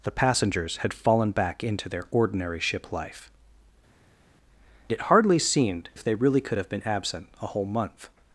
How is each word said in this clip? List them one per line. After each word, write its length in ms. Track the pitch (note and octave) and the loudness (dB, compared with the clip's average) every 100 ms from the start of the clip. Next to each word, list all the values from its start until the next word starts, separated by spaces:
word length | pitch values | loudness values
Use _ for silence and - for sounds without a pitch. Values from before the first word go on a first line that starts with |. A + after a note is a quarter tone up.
The 80 | - | -6
passengers 640 | - C3 A#2+ G#2 F2+ E2 - | 0 2 2 0 0 -4 -4
had 160 | G#2 | -6
fallen 380 | - - A2+ G#2+ | 0 4 4 2
back 320 | G2+ F2+ - | 0 -2 -2
into 240 | A#2+ G2+ F#2 | -4 -4 -6
their 200 | F2+ - | -8 0
ordinary 480 | A#2+ A2 G2 F2 E2 | 2 2 0 -4 -4
ship 320 | - F#2 - | -4 -6 -6
life, 400 | F2 D#2 - - _ - - _ _ _ _ _ _ _ _ _ _ - - - | -8 -8 -14 -20 _ -20 -20 _ _ _ _ _ _ _ _ _ _ -20 -20 -6
it 100 | A2+ | -6
hardly 380 | - F#3+ G#3+ E3+ | 4 6 6 2
seemed 500 | - D#3 A2+ E2+ - | 2 2 2 0 -10
if 100 | - | -6
they 120 | - | -2
really 260 | A2 C3+ C3+ | 2 4 2
could 180 | C3+ G2 | 0 -4
have 140 | F#2 | -2
been 160 | G2+ G#2+ | -6 -2
absent 420 | G2+ - E2+ F2 - | -2 -4 -8 -14 -12
a 60 | G#2 | -6
whole 180 | G#2+ G2 | -4 -2
month. 420 | A2 G2+ - - _ _ | -2 -4 -8 -20 _ _